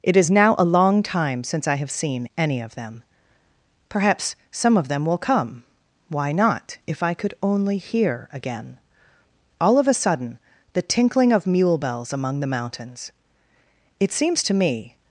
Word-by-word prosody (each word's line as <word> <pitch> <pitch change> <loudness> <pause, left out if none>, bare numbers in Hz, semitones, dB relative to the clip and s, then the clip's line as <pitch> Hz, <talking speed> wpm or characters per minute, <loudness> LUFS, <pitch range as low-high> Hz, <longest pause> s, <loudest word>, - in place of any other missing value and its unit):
"It 185 +1 +3
is 185 -2 +6
now 205 +2 +7
a 185 - +4
long 190 +4 +4
time 150 -11 -2
since 155 +4 -4
I 145 - +2
have 140 -1 -6
seen 130 -7 -4
any 150 -6 0
of 115 -1 -12
them! 115 -1 -13 0.9
Perhaps 205 -2 0
some 235 -2 +3
of 165 -8 0
them 145 +1 -3
will 170 +2 +1
come! 125 - -1 0.5
why 145 -2 -3
not? 210 +8 0
If 160 0 -7
I 170 0 0
could 205 +4 -5
only 200 0 0
hear 190 - -2
again, 120 - -9 0.8
all 230 +5 +5
of 285 -1 +3
a 275 - +6
sudden, 125 - -2 0.3
the 180 - 0
tinkling 245 +4 +3
of 205 -5 +2
mule 180 -2 +3
bells 120 -4 -6
among 135 0 -4
the 140 - -3
mountains. 120 -1 -7 0.9
It 195 0 +1
seems 325 +2 +1
to 200 - 0
me...." 125 - -1
165 Hz, 170 wpm, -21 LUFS, 130-200 Hz, 0.9 s, now